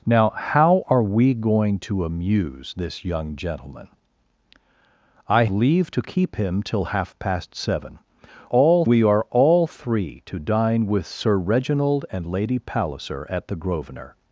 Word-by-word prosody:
Now, 110 -2 +4
how 165 +5 +4
are 125 -2 +4
we 115 +6 +3
going 110 -2 +1
to 95 -2 -4
amuse 85 -5 -3
this 90 +2 -8
young 80 -4 -5
gentleman? 70 -1 -9 1.4
I 115 +1 +5
leave 140 - +2
to - - -1
keep 185 -1 -2
him 100 -1 -2
till 90 - -3
half - - -4
past - - -5
seven, - - -5 0.5
all 165 +7 +5
we 115 -1 +5
are 105 +1 +3
all 165 +7 +5
three 110 - -5
to - - -9
dine 110 +5 +1
with 100 -1 -1
Sir 105 -3 0
Reginald 140 +8 0
and 90 -3 -6
Lady 105 +8 -2
Palliser 75 - -6
at 90 -1 -6
the - - -5
Grosvenor.' 80 -7 -7
110 Hz, 145 wpm, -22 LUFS, 90-125 Hz, 1.4 s, I